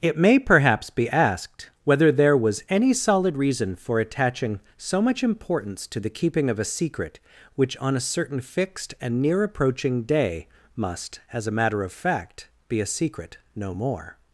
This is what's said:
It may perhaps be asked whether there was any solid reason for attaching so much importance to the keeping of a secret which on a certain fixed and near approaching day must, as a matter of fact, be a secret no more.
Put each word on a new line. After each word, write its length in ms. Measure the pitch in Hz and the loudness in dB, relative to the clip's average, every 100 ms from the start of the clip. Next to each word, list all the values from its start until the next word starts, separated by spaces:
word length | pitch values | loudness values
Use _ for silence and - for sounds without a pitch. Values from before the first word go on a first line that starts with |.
It 160 | 170 156 | 0 4
may 220 | 185 262 | 6 4
perhaps 500 | - 165 135 107 - | 6 6 6 2 0
be 180 | - 117 | -2 0
asked 600 | 151 135 90 - - - _ | 2 2 0 -8 -18 -20 _
whether 280 | 143 139 156 | 0 6 6
there 240 | 139 147 | 6 6
was 280 | 143 110 101 - | 6 2 -2 -2
any 220 | 190 262 | 2 2
solid 460 | 247 - 196 185 139 | 2 2 2 2 0
reason 380 | 139 120 98 | -2 0 -4
for 240 | 90 - 113 | -4 -2 0
attaching 600 | 110 - 127 120 117 101 _ | 0 0 -2 0 -6 -6 _
so 240 | _ - 185 | _ -4 0
much 220 | 233 254 | 0 0
importance 640 | 247 208 - 156 101 95 - | -2 -4 -4 -4 -4 -12 -8
to 120 | 117 | -6
the 100 | 104 | -6
keeping 400 | - 165 160 135 | -2 -2 0 0
of 80 | 107 | -2
a 80 | |
secret 540 | 104 - 165 - 80 - _ - - | -4 -4 -6 -4 -10 -10 _ -20 -14
which 240 | - 131 - | -2 -2 -2
on 180 | 135 | -2
a 120 | 135 127 | -2 -2
certain 340 | - 165 139 | -6 -4 -8
fixed 540 | - - 190 - - - | -6 -4 -4 -6 -14 -10
and 220 | 123 120 | -4 0
near 220 | 143 185 | 0 0
approaching 580 | 208 - 135 127 139 123 | -2 0 -2 0 -2 -2
day 460 | 113 151 110 82 - _ _ | 0 0 0 -4 -12 _ _
must, 440 | - 98 85 - - _ | -6 -6 -6 -12 -18 _
as 120 | 120 | -8
a 120 | 107 107 | -4 0
matter 260 | 113 104 | 0 0
of 100 | 92 | -4
fact, 540 | - 180 139 82 - - _ _ | -4 -4 -4 -6 -20 -20 _ _
be 120 | 113 | -4
a 80 | 101 | -4
secret 500 | - 165 - 82 - _ | -4 -6 -6 -16 -18 _
no 200 | 104 98 | -10 -8
more. 420 | 90 123 95 76 - _ | -6 -6 -6 -10 -20 _